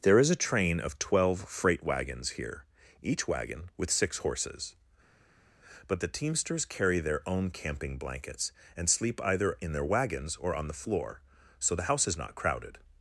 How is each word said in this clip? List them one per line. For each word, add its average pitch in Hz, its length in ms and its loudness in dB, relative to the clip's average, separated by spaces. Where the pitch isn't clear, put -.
There 98 160 10
is 147 120 6
a 175 140 0
train 87 340 2
of - 180 -6
twelve 92 440 2
freight 90 420 0
wagons 65 480 -2
here, - 340 -8
each - 240 0
wagon 69 500 -4
with 90 140 -2
six - 280 2
horses, - 560 -4
but 92 140 0
the 87 60 0
teamsters 156 580 -2
carry 90 340 2
their 76 280 -2
own 92 220 0
camping 71 480 -6
blankets 65 540 -6
and 85 140 0
sleep 120 320 0
either 95 400 2
in 82 100 -4
their 73 140 0
wagons 85 500 0
or 87 180 -2
on 76 140 -4
the 76 60 -6
floor, 82 480 -4
so - 160 2
the 87 120 -2
house 143 220 2
is 90 100 -2
not 62 160 -8
crowded. - 460 -4